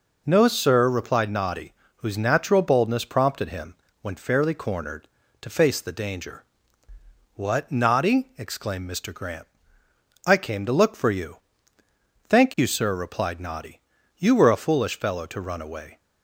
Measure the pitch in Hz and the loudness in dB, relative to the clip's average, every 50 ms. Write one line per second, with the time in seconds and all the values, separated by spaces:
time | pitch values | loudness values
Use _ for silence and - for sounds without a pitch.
0 | _ _ _ _ _ 143 165 202 233 240 - - - 143 127 123 120 127 127 117 | _ _ _ _ _ 2 4 4 4 4 2 2 2 4 4 6 4 4 0 -2
1 | - - 127 117 110 104 104 104 98 92 87 - - - _ _ _ _ _ _ | -2 0 0 0 0 0 -2 -2 -2 -2 -4 -6 -10 -16 _ _ _ _ _ _
2 | - 107 98 107 107 120 143 165 - - 202 190 180 - 139 123 117 110 117 117 | -6 -6 -4 -2 0 2 2 2 2 2 2 2 4 4 2 2 4 2 -2 -4
3 | - _ - 131 131 139 - - 98 80 - 87 78 85 - _ _ _ _ _ | -6 _ 0 2 2 2 0 -4 -8 -8 -8 -12 -12 -14 -18 _ _ _ _ _
4 | - 104 92 - - - 123 135 151 160 156 - - 117 98 87 76 73 76 76 | -10 -10 -8 -8 -4 -2 0 0 0 0 -4 -4 -6 -4 -4 -4 -6 -8 -12 -14
5 | _ _ _ _ _ _ _ _ - - - - 165 139 - - - 92 85 - | _ _ _ _ _ _ _ _ -16 -10 0 2 2 2 2 -2 -8 -10 -8 -6
6 | 104 101 95 90 - 80 - - _ _ _ _ _ _ _ _ _ - - - | -6 -6 -8 -8 -10 -12 -14 -18 _ _ _ _ _ _ _ _ _ -20 -20 -20
7 | _ - - _ _ _ _ - 98 101 113 135 - _ 147 123 120 117 120 131 | _ -20 -20 _ _ _ _ -8 -4 -2 -2 -2 -4 _ -2 2 4 4 4 4
8 | 151 196 247 269 254 _ _ - 113 - - - - 110 95 92 92 90 90 - | 4 2 2 2 0 _ _ -14 -12 -12 -12 -8 -6 -6 -6 -6 -6 -8 -8 -8
9 | - - 90 - 98 87 82 80 - _ _ _ _ _ _ _ _ _ _ _ | -8 -10 -12 -10 -10 -10 -10 -12 -14 _ _ _ _ _ _ _ _ _ _ _
10 | _ _ _ _ - - 196 196 - - 107 98 101 110 127 160 214 220 - - | _ _ _ _ 2 2 2 2 2 -6 -6 -6 -4 -2 2 2 2 2 2 -2
11 | - 117 101 92 82 76 - _ _ _ _ _ _ _ _ _ _ _ _ _ | 0 0 0 0 -6 -10 -14 _ _ _ _ _ _ _ _ _ _ _ _ _
12 | _ _ _ _ _ _ - 233 262 254 - - 131 104 - - 117 104 95 90 | _ _ _ _ _ _ 6 6 6 4 4 0 0 0 0 -2 0 -2 -2 -4
13 | 90 85 - - 101 87 85 82 90 87 80 80 - 82 - _ _ _ _ _ | -6 -8 -4 -4 -4 -4 -4 -8 -10 -8 -8 -10 -10 -14 -20 _ _ _ _ _
14 | _ _ _ _ 170 214 262 233 156 120 107 - - - 160 143 110 92 - - | _ _ _ _ 2 2 6 6 6 6 6 4 0 0 0 0 0 -2 -4 -6
15 | - 104 92 87 82 80 - 104 90 92 87 85 78 78 80 78 76 78 - _ | -4 -4 -4 -6 -8 -8 -10 -10 -8 -8 -8 -8 -10 -12 -12 -12 -14 -16 -20 _
16 | _ _ _ _ | _ _ _ _